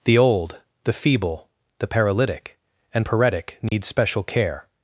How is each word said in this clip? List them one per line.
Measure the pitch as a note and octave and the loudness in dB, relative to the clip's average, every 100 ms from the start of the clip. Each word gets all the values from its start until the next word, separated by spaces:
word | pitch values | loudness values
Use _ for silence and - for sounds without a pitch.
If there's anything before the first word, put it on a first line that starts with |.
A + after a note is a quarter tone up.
The | - A#2 | 4 4
old, | B2+ G2+ E2+ - _ _ | 6 2 -4 -12 _ _
the | - | -6
feeble, | - D3+ B2+ F2+ D#2+ _ _ _ _ | -2 0 0 0 -6 _ _ _ _
the | |
paralytic, | G#2+ A2+ G#2 G2 B2+ D#2 - _ _ _ _ | -4 0 2 2 -2 -4 -14 _ _ _ _
and | A#2 | -4
paretic | A2 A2+ B2 F2+ - - | 0 2 2 0 -8 -10
need | A2 A2 | -4 -2
special | - - G#2+ G#2+ | -2 -2 0 -2
care. | F#2 B2 F#2+ C#2+ - _ | -4 -2 -2 -6 -16 _